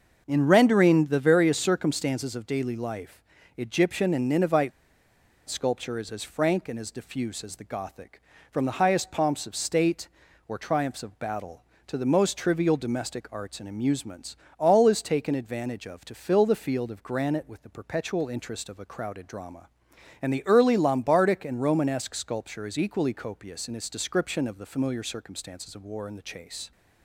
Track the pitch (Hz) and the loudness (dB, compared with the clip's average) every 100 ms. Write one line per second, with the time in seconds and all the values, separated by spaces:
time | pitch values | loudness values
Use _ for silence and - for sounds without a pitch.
0 | _ _ - 143 143 196 240 214 180 165 | _ _ -2 2 6 8 8 8 8 8
1 | 147 143 143 170 165 143 - 185 160 - | 6 2 6 6 6 2 0 2 0 -2
2 | 139 131 135 117 113 135 127 113 117 107 | -4 -4 -6 -8 -4 -4 -2 -4 -6 -8
3 | 87 - _ _ _ - 120 160 175 - | -12 -20 _ _ _ -12 -6 2 2 2
4 | 190 147 123 156 175 160 139 _ _ _ | 0 2 2 2 4 2 0 _ _ _
5 | _ _ _ _ - - 131 123 - 117 | _ _ _ _ -12 -4 -2 -2 -6 -8
6 | 107 107 - - 156 180 - 117 107 - | -8 -12 -10 0 2 2 -2 -10 -10 -12
7 | - 135 117 98 104 92 101 104 92 - | -10 -6 -6 -8 -14 -16 -10 -8 -8 -14
8 | 90 - _ - _ 147 131 - 185 190 | -20 -20 _ -20 _ -2 -2 2 4 4
9 | - - 156 143 110 - - 165 165 170 | -2 0 0 0 -6 -8 -2 2 2 -2
10 | - _ _ _ - 110 - 151 139 - | -12 _ _ _ -10 -10 -2 -2 -2 -6
11 | 107 92 110 107 92 82 _ _ - 135 | -14 _ -6 -6 -8 -16 _ _ -10 -2
12 | 127 170 196 - 180 170 170 151 123 123 | 2 4 4 0 -2 2 2 2 0 -4
13 | 120 123 - 107 101 - 101 101 127 139 | -4 -10 -10 -12 -12 -12 -12 -2 0 0
14 | 110 87 - - _ _ 156 208 233 208 | -4 -14 -18 -20 _ _ 4 6 6 4
15 | - 151 147 139 113 120 120 113 98 87 | 0 -2 0 -4 -4 -6 -6 -8 -12 -16
16 | - 113 - 190 214 220 - 127 120 104 | -16 -14 0 2 4 2 0 -2 -4 -8
17 | - 123 143 156 - 110 107 - - 160 | -6 -2 0 -2 -6 -18 -18 -18 -6 -6
18 | - 180 135 123 - 87 - 101 98 - | -4 -4 -4 -6 -8 -12 -12 -14 -14 -10
19 | 110 98 92 104 90 87 - _ _ - | -10 -10 -12 -12 -12 -16 -20 _ _ -20
20 | - - 135 135 - 226 247 226 147 131 | -20 -6 -4 -2 6 6 8 4 4 2
21 | 120 165 185 190 147 120 143 156 139 135 | 4 4 4 0 -4 -2 2 2 2 -2
22 | - - - 113 - - 104 120 202 - | -6 -10 -6 -8 -8 -12 -8 -4 -4 -2
23 | 143 110 117 101 98 85 - 117 - 107 | -2 -2 -10 -12 -14 -12 -10 -10 -8 -8
24 | - 185 - - 127 98 101 135 131 123 | -2 -2 -2 -4 -4 -6 -8 -4 -4 -4
25 | 107 113 - 95 - 90 - 104 98 107 | -8 -10 -12 -14 -14 -16 -16 -14 -12 -10
26 | 104 101 - 92 82 - - _ _ _ | -8 -10 -14 -16 -14 -14 -14 _ _ _